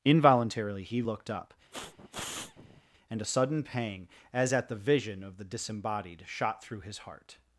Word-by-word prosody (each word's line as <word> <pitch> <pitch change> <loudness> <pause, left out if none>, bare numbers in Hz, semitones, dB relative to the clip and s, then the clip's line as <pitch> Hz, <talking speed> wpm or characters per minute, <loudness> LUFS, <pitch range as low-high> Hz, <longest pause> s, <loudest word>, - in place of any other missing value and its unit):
Involuntarily 120 -9 +7
he 120 +6 -2
looked 110 -3 -5
up, - - -6 1.6
and 110 -1 -4
a 105 - -1
sudden 140 +4 +3
pang, 110 -10 -5 0.2
as 130 +1 +2
at 130 -3 +3
the 115 - -4
vision 110 -3 +2
of 95 0 -15
the 105 - -11
disembodied, 105 -4 -5
shot - - -2
through 105 - -10
his 105 +1 -12
heart. - - -18
110 Hz, 150 wpm, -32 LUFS, 100-125 Hz, 1.6 s, Involuntarily